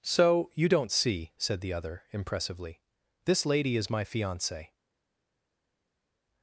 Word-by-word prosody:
"So, 170 Hz, -1 st, +5 dB
you 160 Hz, +3 st, +3 dB
don't 160 Hz, -, +3 dB
see," 85 Hz, -10 st, +2 dB
said 100 Hz, -5 st, -1 dB
the 95 Hz, -2 st, -5 dB
other, 85 Hz, +1 st, -8 dB
impressively. 90 Hz, -4 st, -6 dB, 0.4 s
"This 180 Hz, +1 st, +4 dB
lady 145 Hz, -4 st, +2 dB
is 110 Hz, -3 st, -2 dB
my 110 Hz, -2 st, -1 dB
fiancée." 95 Hz, -6 st, -4 dB
105 Hz, 120 wpm, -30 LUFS, 90-145 Hz, 0.4 s, So